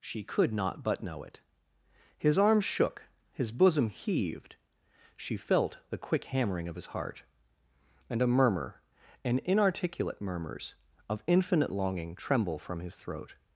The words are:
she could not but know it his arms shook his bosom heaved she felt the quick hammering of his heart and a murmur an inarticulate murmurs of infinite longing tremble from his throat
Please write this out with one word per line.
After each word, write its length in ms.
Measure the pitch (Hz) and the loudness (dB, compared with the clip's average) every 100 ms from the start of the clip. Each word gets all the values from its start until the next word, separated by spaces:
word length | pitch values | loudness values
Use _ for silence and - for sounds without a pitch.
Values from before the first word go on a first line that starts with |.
she 200 | - 110 | -8 -8
could 280 | 104 - 160 | -4 2 2
not 300 | 107 95 - | 2 -2 -2
but 220 | 113 101 | -2 -2
know 200 | 87 78 | -4 -8
it 160 | - - _ _ _ _ _ _ _ _ | -10 -16 _ _ _ _ _ _ _ _
his 200 | 151 156 | 2 4
arms 280 | 202 220 | 4 4
shook 380 | 190 - 120 - - _ _ | 2 0 0 0 -20 _ _
his 200 | - 117 | -4 -4
bosom 380 | 117 185 151 117 | 6 6 6 0
heaved 640 | - - 170 90 - - - _ _ _ _ - | -2 -2 0 0 -4 -14 -20 _ _ _ _ -20
she 220 | - - 107 | -16 -6 -6
felt 400 | - 180 92 - _ | 0 2 2 -4 _
the 60 | 101 | -10
quick 280 | - 151 | -2 -4
hammering 420 | - 131 110 90 85 | 0 0 0 -2 -4
of 80 | |
his 120 | 82 - | -8 -8
heart 360 | 90 - - _ _ _ _ _ _ _ _ _ | -6 -6 -10 _ _ _ _ _ _ _ _ _
and 120 | 117 | -2
a 60 | 123 | 2
murmur 540 | 123 127 90 64 - _ _ - - | 4 4 2 -4 -12 _ _ -20 -8
an 160 | 120 123 | -2 -2
inarticulate 760 | - 196 196 180 175 - 92 - | 0 2 2 0 -6 -4 -6 -4
murmurs 540 | 98 87 80 - - - _ _ - | -6 -4 -6 -8 -14 -18 _ _ -6
of 160 | 110 - | -4 2
infinite 440 | 180 180 165 143 | 2 4 2 2
longing 440 | 98 95 92 82 | 0 -2 -2 -6
tremble 420 | 82 - 131 92 78 | -8 0 0 2 -4
from 220 | - 85 | -6 -6
his 160 | 87 | -8
throat 400 | - - 76 - - _ | -10 -10 -8 -10 -18 _